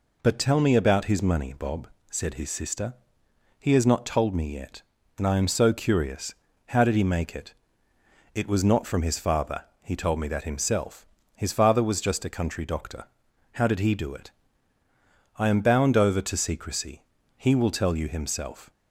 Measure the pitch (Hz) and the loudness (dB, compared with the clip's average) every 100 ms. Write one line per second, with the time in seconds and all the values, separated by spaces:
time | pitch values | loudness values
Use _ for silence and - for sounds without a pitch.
0 | _ _ 120 - 131 147 147 120 104 98 | _ _ -2 0 0 2 4 4 4 2
1 | 98 98 95 85 65 67 71 78 65 _ | 2 0 2 0 -2 -8 -6 -6 -10 _
2 | _ - 85 - 73 - 78 - 107 127 | _ -8 -6 -6 -10 -8 -8 -6 -8 -8
3 | _ _ _ _ _ _ 143 139 120 123 | _ _ _ _ _ _ 2 4 4 2
4 | - - 110 92 76 71 65 - _ _ | 0 0 0 -2 -4 -8 -14 -18 _ _
5 | _ - 98 95 95 - 117 113 - 98 | _ -4 0 2 0 2 2 2 0 0
6 | 69 65 - - _ _ _ 123 117 107 | 0 -8 -14 -16 _ _ _ 2 4 4
7 | 95 87 82 - - _ _ _ _ _ | 2 0 -2 -8 -16 _ _ _ _ _
8 | _ _ _ 110 104 98 101 113 - 95 | _ _ _ -8 -2 2 4 2 2 -2
9 | 82 - - 78 71 73 - _ - 87 | -2 -2 -2 -2 -2 -8 -12 _ -8 -4
10 | 87 78 76 73 80 73 - 104 - - | -2 -2 -4 -6 -6 -6 -2 -4 -4 -16
11 | _ _ _ _ 101 - 110 113 110 98 | _ _ _ _ -6 2 4 4 0 -2
12 | 101 92 92 - 82 - 78 78 - - | -2 -4 -8 -6 -6 -4 -6 -6 -8 -16
13 | - _ _ _ _ - 117 98 107 104 | -18 _ _ _ _ -2 0 2 0 0
14 | 73 69 - _ _ _ _ _ _ _ | -4 -10 -16 _ _ _ _ _ _ _
15 | _ _ _ - 110 104 110 123 139 113 | _ _ _ -2 0 2 4 4 4 4
16 | 101 95 - 90 - 80 80 - 69 71 | 4 2 -4 -6 -4 -6 -6 -10 -10 -16
17 | _ _ _ _ 127 131 117 - 92 80 | _ _ _ _ 2 4 2 2 0 0
18 | 76 80 73 - 67 - - _ _ | -2 -4 -6 -6 -8 -12 -20 _ _